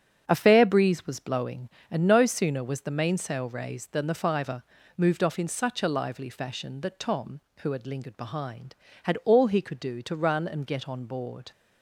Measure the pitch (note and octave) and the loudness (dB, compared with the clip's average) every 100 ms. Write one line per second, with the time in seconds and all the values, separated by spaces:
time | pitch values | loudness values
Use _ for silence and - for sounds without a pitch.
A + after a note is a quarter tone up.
0 | _ _ - B3+ G#3+ A3 A3+ G3 G3 E3+ | _ _ -2 4 8 8 8 6 4 2
1 | - C3 - C3 B2 B2+ B2+ _ _ E3 | -4 -10 -4 -4 -4 -10 -14 _ _ 0
2 | F3+ A3 B3 - E3+ C3+ B2 C#3 - C#3+ | 6 6 6 2 -2 -2 -4 -6 -4 -2
3 | E3 F#3 - C#3 B2 B2 B2 B2+ - D#3 | 0 -2 -4 -6 -6 -8 -8 -10 -6 -4
4 | D3+ D#3+ F3 D#3 C#3 B2+ _ _ _ - | -2 -2 -2 -2 -4 -8 _ _ _ 0
5 | F3 E3 F3 - E3+ - B3 - F3+ C#3 | 0 2 -2 -2 -6 -2 -4 -2 -2 -2
6 | C3 B2+ C3 - B2+ - C3+ C3+ F3+ _ | -4 -8 -12 -10 -10 -8 -12 -8 -10 _
7 | - D#3+ A#2 C3+ _ _ D#3 C3+ B2 C3+ | -4 -4 -6 -16 _ _ -6 -6 -8 -10
8 | B2+ G#2+ A#2 D#3 C3+ A#2 C3 - _ - | -10 -12 -8 -8 -8 -12 -18 -20 _ -8
9 | - F3 - A#3 B3 G3 - C#3 C3 A#2+ | -4 -2 6 6 6 2 -2 -8 -8 -8
10 | B2 D#3+ D#3+ D3+ E3 D#3 C3+ C3+ C3+ B2+ | -8 -2 0 0 -2 -6 -6 -6 -6 -10
11 | A#2 B2+ B2 A#2+ - _ _ _ | -8 -8 -8 -12 -18 _ _ _